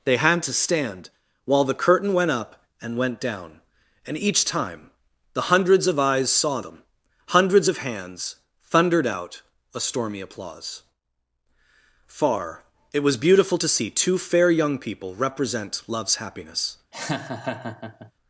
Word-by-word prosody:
They 130 -2 +3
had 165 +6 +4
to 135 -5 -2
stand 125 - -1 0.4
while 140 +1 +3
the 135 0 -1
curtain 185 +6 +3
went 180 -3 +2
up 115 -5 -5 0.2
and 115 +1 -8
went 125 -3 -2
down, 90 -11 -8 0.5
and 150 - -6
each 205 +4 +3
time - - -4 0.4
the - - -2
hundreds 185 +1 +4
of 180 -6 +1
eyes 135 -2 +2
saw - - +3
them, - - -13 0.5
hundreds 190 +2 +5
of 185 - +1
hands 95 -9 -8 0.3
thundered 170 -3 +3
out 90 -6 -7 0.3
a - - -8
stormy 105 -4 -3
applause. 95 - -12 1.2
Far - - -3 0.3
it 145 - -1
was 140 -2 +3
beautiful 180 +5 +4
to 165 -1 0
see - - +2
two 180 +1 +2
fair 175 -1 +3
young 150 -5 +1
people 95 -5 -10
represent 130 -5 -3
love's 110 -4 0
happiness. - - -6
140 Hz, 140 wpm, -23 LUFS, 115-175 Hz, 1.2 s, hundreds